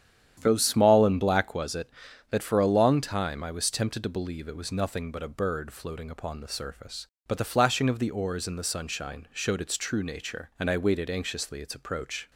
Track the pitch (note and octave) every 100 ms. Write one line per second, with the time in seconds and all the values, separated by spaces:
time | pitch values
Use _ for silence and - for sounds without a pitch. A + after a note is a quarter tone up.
0 | _ _ _ _ A2+ A2 - A2 G#2 G#2+
1 | G#2 F#2 G2 F#2+ - F2 D2+ E2+ E2 -
2 | - - _ G#2+ - G#2+ G2 G2+ A#2+ D3
3 | C#3 G2+ F2+ C#2+ E2 E2+ - - A2 A#2
4 | G#2+ F2+ F2+ E2 D#2 D#2+ F2 F#2+ F#2+ F#2
5 | E2 D#2 D#2+ D2+ G2 D#2+ D2+ - E2 D#2+
6 | D#2+ D2+ E2 D2+ C#2+ - C#2+ - - -
7 | - _ - A2 - A#2+ B2 - C3 A#2
8 | A#2+ G#2 F#2+ F2+ F2+ F2 F2 F2 E2 -
9 | C#2+ D2 D#2 - - F#2 F2 - - A2
10 | F2 C#2 - - - _ F2+ F2+ G2 F2+
11 | E2 F#2 F2+ - - C#2+ C#2+ C#2 - D#2+
12 | C#2 - -